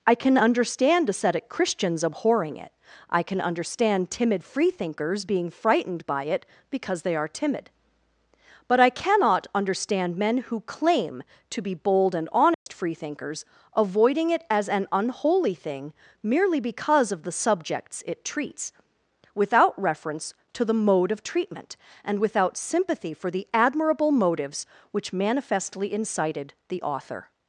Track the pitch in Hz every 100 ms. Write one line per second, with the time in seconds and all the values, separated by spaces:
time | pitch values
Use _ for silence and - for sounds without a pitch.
0 | - 233 262 262 226 240 226 - 262 349
1 | 269 190 196 170 _ - 349 - 185 165
2 | 165 151 220 226 156 135 - _ _ -
3 | - 175 170 190 180 175 165 - 220 196
4 | 180 - 233 190 - 262 349 359 170 151
5 | 151 202 185 190 175 - 226 269 165 170
6 | 156 139 143 180 - _ _ 269 - 180
7 | 185 160 156 - 294 220 - _ _ _
8 | _ _ _ _ _ - _ 247 254 254
9 | 359 415 262 180 - 202 196 185 - 196
10 | 175 175 208 247 - 226 - - 320 330
11 | 156 127 - _ _ - 196 175 202 190
12 | 190 170 160 226 320 330 - - 170 160
13 | 151 147 139 156 - _ _ - 202 196
14 | 233 285 330 330 - 214 202 196 190 190
15 | 233 247 294 381 277 180 156 135 143 -
16 | - _ 214 269 392 311 233 214 - 302
17 | 220 180 - - 240 202 - 147 _ -
18 | - 170 - - 277 - - _ _ _
19 | _ _ _ 208 202 233 339 - 185 151
20 | 160 151 - - _ - 220 226 208 190
21 | 180 214 - 349 - 139 - - - -
22 | - 208 185 214 185 - - 330 381 311
23 | 170 156 185 180 - 226 247 294 311 311
24 | 302 277 185 165 139 - - - _ 208
25 | - 185 202 262 - 196 - 190 202 214
26 | 220 - 156 156 143 _ _ 180 - 135
27 | - 110 - _